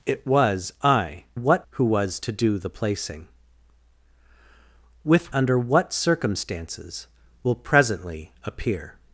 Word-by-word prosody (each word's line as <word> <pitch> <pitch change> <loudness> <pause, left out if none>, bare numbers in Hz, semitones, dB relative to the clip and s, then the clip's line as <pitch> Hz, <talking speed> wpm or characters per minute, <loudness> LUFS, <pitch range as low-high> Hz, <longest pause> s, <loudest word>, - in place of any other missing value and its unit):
It - - -3
was 105 -10 +2
I, 115 - +2
what, 145 +9 +2
who 130 - 0
was 100 -5 0
to 120 - -5
do 105 -1 0
the - - -8
placing. 100 -5 -5 1.8
With 170 -1 +3
under 130 -2 +2
what 140 +9 +2
circumstances 100 - -3 0.4
will 125 -1 +1
presently 105 - +1
appear. - - -6
120 Hz, 110 wpm, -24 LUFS, 95-140 Hz, 1.8 s, With